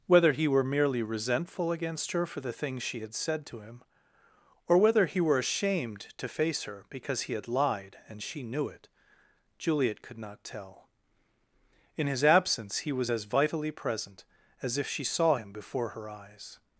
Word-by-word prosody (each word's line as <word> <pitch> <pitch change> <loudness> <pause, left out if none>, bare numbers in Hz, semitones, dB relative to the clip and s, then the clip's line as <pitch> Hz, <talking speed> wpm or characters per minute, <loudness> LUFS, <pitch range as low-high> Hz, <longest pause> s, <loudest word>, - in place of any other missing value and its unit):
Whether 175 -4 +8
he 155 +4 +1
were 135 -2 +4
merely 135 -2 +2
resentful 125 - -2
against 165 -2 -3
her 175 0 +1
for 155 -4 -8
the 125 -3 -5
things 130 -3 -5
she 120 - -3
had 110 0 -10
said 155 +3 -2
to 115 - -11
him, 115 +4 -17 0.8
or 175 - +7
whether 215 +1 +7
he 180 +2 -1
were 150 -5 +4
ashamed 135 - 0 0.2
to - - -5
face 155 0 -1
her 100 -2 -11
because 135 -1 -3
he - - -4
had 110 - -6
lied, 120 -7 -1
and 105 -1 -13
she 145 +2 -6
knew 140 +6 -3
it, - - -17 0.7
Juliet 140 -9 0
could 125 - -15
not 105 -2 -12
tell. 95 -3 -12 1.1
In 150 -2 0
his 140 0 -1
absence, 150 - +5
he 150 - -4
was 125 -2 -1
as 115 -3 0
vitally 150 +7 +1
present 100 -9 -5 0.4
as 130 +1 -2
if 145 - -1
she 140 - -3
saw 165 +3 +4
him 110 -6 -6
before 105 +2 -5
her 110 -1 -10
eyes. 105 0 -14
130 Hz, 180 wpm, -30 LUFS, 110-155 Hz, 1.1 s, Whether